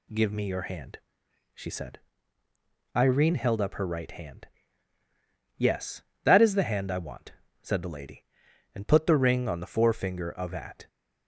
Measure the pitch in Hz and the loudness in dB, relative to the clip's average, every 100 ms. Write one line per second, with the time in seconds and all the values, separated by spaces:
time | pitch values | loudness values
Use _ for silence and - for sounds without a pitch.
0 | _ 110 107 104 101 92 - 87 71 - | _ -2 0 0 -4 -4 -6 -8 -10 -16
1 | _ _ _ _ _ - 85 - 69 - | _ _ _ _ _ -12 -10 -8 -10 -12
2 | _ _ _ _ _ _ _ _ _ 123 | _ _ _ _ _ _ _ _ _ 2
3 | 131 131 156 147 127 113 98 - 92 85 | 4 4 4 2 0 0 -2 -2 -4 -4
4 | 82 - 76 69 - _ _ _ _ _ | -6 -12 -14 -14 -20 _ _ _ _ _
5 | _ _ _ _ _ _ 120 - - - | _ _ _ _ _ _ 0 0 -8 -14
6 | _ _ 131 185 220 196 104 104 98 92 | _ _ 6 6 6 4 -2 -2 -2 -4
7 | 80 58 - - _ _ - 95 87 73 | -6 -12 -18 -20 _ _ -4 -4 -2 -8
8 | 69 - _ _ _ _ _ 104 101 156 | -12 -16 _ _ _ _ _ -12 2 4
9 | 156 151 127 127 123 85 87 113 117 110 | 6 4 4 2 -2 -4 -4 2 2 2
10 | 95 90 85 - 90 85 62 - - _ | -4 -4 -6 -6 -6 -6 -10 -16 -20 _
11 | _ _ | _ _